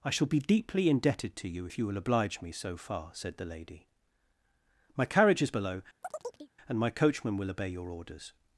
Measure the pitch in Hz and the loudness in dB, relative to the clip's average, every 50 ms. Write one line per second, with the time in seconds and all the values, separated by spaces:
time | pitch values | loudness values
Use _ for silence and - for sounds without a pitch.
0 | - 139 - - 156 139 160 147 139 - 208 220 - - - 196 190 165 143 123 | -2 -2 0 0 2 2 2 0 4 4 4 4 4 0 0 2 4 6 4 6
1 | - 143 - - - 107 - - - 92 85 87 90 87 - - 113 101 101 98 | 4 2 2 2 -6 -8 -8 -8 -8 -6 -6 -6 -6 -6 -2 -2 -2 -2 -2 -2
2 | 92 127 120 117 107 98 - - - 85 82 - - 98 87 85 - - 107 85 | 0 2 2 2 2 0 -4 -8 -10 -12 -10 -8 -8 -8 -8 -8 -8 -6 -6 -6
3 | 78 80 - - - 92 80 - 87 85 82 80 80 - 80 80 _ _ _ _ | -6 -10 -12 -10 -10 -10 -8 -8 -10 -10 -8 -12 -12 -14 -16 -20 _ _ _ _
4 | _ _ _ _ _ _ _ _ _ _ _ _ _ _ _ _ _ _ _ - | _ _ _ _ _ _ _ _ _ _ _ _ _ _ _ _ _ _ _ -2
5 | 127 - - 190 214 208 175 - 147 117 - 104 98 95 92 95 - - _ _ | -2 2 6 6 8 8 6 4 2 0 0 -2 -2 -2 -4 -6 -8 -14 _ _
6 | - - - - - 494 - _ 302 _ _ - - - 123 110 117 117 - - | -12 -10 -10 -8 -10 -12 -14 _ -20 _ _ -20 -8 -4 -2 0 0 0 2 4
7 | 156 151 143 - - 120 101 98 98 92 92 - 101 92 90 90 87 90 87 85 | 4 4 4 2 -4 -2 -2 -2 -2 -4 -4 -4 -6 -6 -6 -8 -8 -8 -10 -10
8 | 85 - 80 76 - - _ _ _ _ _ | -12 -14 -14 -16 -16 -20 _ _ _ _ _